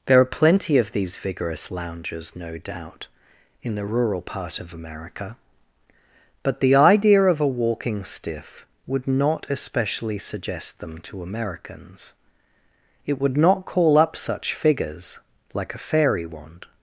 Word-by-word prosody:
There 130 Hz, -1 st, +8 dB
are 130 Hz, -, +7 dB
plenty 155 Hz, +3 st, +3 dB
of 110 Hz, -4 st, +1 dB
these 95 Hz, -3 st, -2 dB
vigorous 85 Hz, -4 st, -4 dB
loungers, 85 Hz, -2 st, -7 dB
no 85 Hz, -2 st, -9 dB
doubt, -, -, -11 dB, 0.5 s
in 115 Hz, -3 st, -5 dB
the 105 Hz, -1 st, -5 dB
rural 110 Hz, -3 st, -1 dB
part 90 Hz, -1 st, -7 dB
of 85 Hz, -1 st, -13 dB
America, 80 Hz, -1 st, -11 dB, 1.0 s
but 135 Hz, -1 st, -2 dB
the 135 Hz, 0 st, +5 dB
idea 200 Hz, +7 st, +7 dB
of 180 Hz, -5 st, +3 dB
a 145 Hz, -, +3 dB
walking 115 Hz, -4 st, -2 dB
stiff -, -, -5 dB, 0.2 s
would 135 Hz, 0 st, -3 dB
not 140 Hz, +4 st, +1 dB
especially 115 Hz, -5 st, -1 dB
suggest 100 Hz, -, -3 dB
them 80 Hz, 0 st, -11 dB
to 95 Hz, +2 st, -9 dB
Americans; 100 Hz, 0 st, -9 dB, 0.9 s
it 145 Hz, -2 st, -2 dB
would 140 Hz, 0 st, 0 dB
not 185 Hz, +4 st, +4 dB
call 165 Hz, -4 st, +4 dB
up 160 Hz, +1 st, +4 dB
such -, -, 0 dB
figures 145 Hz, -, -1 dB, 0.3 s
like -, -, -5 dB
a -, -, -11 dB
fairy 150 Hz, -, +1 dB
wand. 80 Hz, +1 st, -15 dB
115 Hz, 145 wpm, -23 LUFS, 85-145 Hz, 1.0 s, There